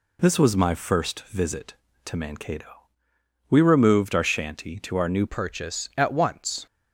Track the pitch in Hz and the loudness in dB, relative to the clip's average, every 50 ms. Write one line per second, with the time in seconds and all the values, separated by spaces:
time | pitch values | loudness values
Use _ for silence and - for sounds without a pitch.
0 | _ _ _ _ - 180 - - 156 120 104 95 90 87 85 - - - 98 87 | _ _ _ _ 2 2 4 6 4 4 4 2 2 2 0 -4 -2 0 0 0
1 | 82 - - - - - - 95 90 80 80 78 - - - _ _ _ _ _ | 0 -2 -8 -10 -16 -10 -4 -2 -2 -2 -4 -10 -12 -16 -20 _ _ _ _ _
2 | _ - - 87 80 76 76 73 - - 80 73 - - - - _ _ _ _ | _ -8 -8 -6 -6 -8 -10 -12 -10 -10 -10 -10 -12 -18 -20 -20 _ _ _ _
3 | _ _ _ _ _ _ _ _ _ _ 131 143 165 165 165 139 117 107 104 104 | _ _ _ _ _ _ _ _ _ _ 4 4 6 6 6 6 6 6 6 4
4 | 98 98 - 87 85 - - - 78 76 78 - - 80 82 101 - - 92 92 | 2 0 -2 -2 0 0 -4 -4 -6 -10 -12 -12 -12 -12 -12 -12 -10 -6 -2 -2
5 | 87 85 90 95 101 101 - - 98 90 - - 80 82 - - - - _ - | 0 0 0 0 -2 -2 -4 -8 -8 -8 -8 -10 -10 -8 -8 -10 -10 -8 _ -2
6 | 143 - 135 147 170 113 78 - _ - - - - _ _ _ _ _ | -2 -2 0 -2 -2 -2 -2 -8 _ -10 -10 -10 -14 _ _ _ _ _